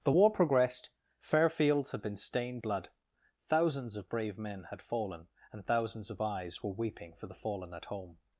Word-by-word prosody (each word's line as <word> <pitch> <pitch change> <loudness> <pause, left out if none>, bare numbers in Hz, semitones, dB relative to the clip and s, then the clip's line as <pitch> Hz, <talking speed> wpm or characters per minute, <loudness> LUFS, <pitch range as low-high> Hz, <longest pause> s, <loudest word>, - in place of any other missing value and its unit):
The 140 - +5
war 195 +9 +9
progressed, 130 -11 +3 0.3
fair 160 +1 +4
fields 150 -3 +3
had - - -4
been 105 -1 -4
stained 120 +3 -1
blood, 100 -4 -2 0.6
thousands 140 -9 +2
of 95 -3 -9
brave 110 -4 -3
men 100 -4 -7
had - - -10
fallen, 95 -8 -4 0.2
and 100 -3 -12
thousands 115 -2 0
of 110 -1 -6
eyes 95 -5 -3
were 105 - -2
weeping 95 -5 -5
for - - -10
the - - -12
fallen 95 -5 -5
at 85 - -9
home. 90 -5 -8
110 Hz, 185 wpm, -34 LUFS, 100-130 Hz, 0.6 s, war